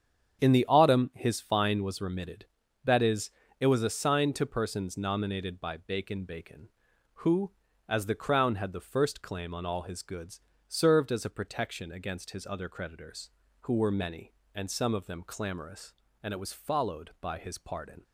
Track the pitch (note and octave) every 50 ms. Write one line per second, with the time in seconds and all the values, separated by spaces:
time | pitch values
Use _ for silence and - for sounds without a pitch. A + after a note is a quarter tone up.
0 | _ _ _ _ _ _ _ _ C3+ C3 C3 B2+ A#2+ - C3 D3+ D#3+ D3+ B2+ B2+
1 | B2 A2 _ - - A#2+ A2 - - - A2 G#2 G#2 G#2 G#2 G#2 G2 G2 F#2 -
2 | G2+ F2+ F2+ F2+ F2 F2 - - - _ _ _ _ _ _ _ _ B2+ B2 A#2+
3 | A#2 A2+ A2 G#2 - - _ _ _ _ _ _ B2+ C3+ C3+ A#2 A2 G#2+ - -
4 | - D3 C#3+ C#3+ D3 D3 C#3 - D3 - - A#2+ A2 - - G#2 F#2+ F#2 - G2+
5 | G2 G2 G2 G#2 G#2 G2 G2 F#2+ F#2 F#2 F2+ F2+ - E2+ D#2+ E2 - - F#2+ G2
6 | F#2+ - G#2 G2 F#2 F2 E2+ E2 - - - D2 G#2 - _ _ _ _ _ _
7 | _ _ _ - - E3 E3+ F#3 G3+ G3 _ _ _ _ _ _ _ - A#2 A2
8 | G2 G2+ G#2+ - - - C#3+ C3+ C3 B2+ A2 G2 G2+ F#2+ F2+ F2+ - - - B2+
9 | C#3+ C#3+ - - - - G2+ F2+ F2 E2+ F2 E2+ F2+ F2 F2 F2+ F2 F#2+ F2+ -
10 | - - G2 E2+ E2 E2+ - - _ _ _ _ _ _ - - - D#3+ D#3+ D#3
11 | C#3 - B2 A2 - A2 _ - G2+ _ - - A#2 - - - F#2+ E2+ E2 F#2
12 | F#2 G2+ F#2 F2+ - - - G2 - - G2 F2+ F#2 E2+ - - F#2 E2 D#2+ D2+
13 | D2+ D#2 - - - - _ _ _ _ _ _ - - B2 A2 A2 G#2 G2+ G2
14 | F#2 E2+ E2 D#2+ - - _ _ _ _ _ G2+ G2 F#2+ - - B2+ A#2+ A2 G2+
15 | F2+ - F2+ E2+ E2+ - - - G#2+ G2 F#2 F2 D2+ E2 G2 - - - _ _
16 | _ _ _ _ - G#2+ G2+ F#2 G2 - - - - - D3 D3 C3 G2+ E2 D#2
17 | - - - _ - F2 D#2+ D#2+ - F#2 F2 - _ - F#2 E2 D2 - - -
18 | - _